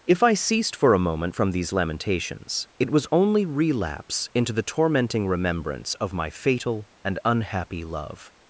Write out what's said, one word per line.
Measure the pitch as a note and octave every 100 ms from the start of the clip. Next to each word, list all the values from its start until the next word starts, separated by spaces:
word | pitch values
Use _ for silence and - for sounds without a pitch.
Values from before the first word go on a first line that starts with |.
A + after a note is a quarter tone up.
If | - F3+
I | A#3+
ceased | G#3 - A3 G#3+
for | - C3+
a | G2
moment | F2+ D#2+ F2
from | F2 G2
these | F2+ F2
lamentations, | F#2+ E2 D#2 - F2+ - - - - - _
it | A2+
was | D3 -
only | E3 G3+ G#3+ F#3
relapse | C#3 D#3+ B2+ E2 C#2+ - - -
into | A#2+ A#2
the | A2
tormenting | - - D#3+ C#3+ A#2+ A2+ G2
remembrance | F2+ F2+ E2+ D#2 C2 -
of | - G#2
my | F2+ D#2+
fatal | - C#3 B2+ B2 A2 G#2 _
and | G2 F2
unhappy | A2+ A#2 G2+ G2 E2+ F2
love. | D#2+ D#2+ D2 F2 - _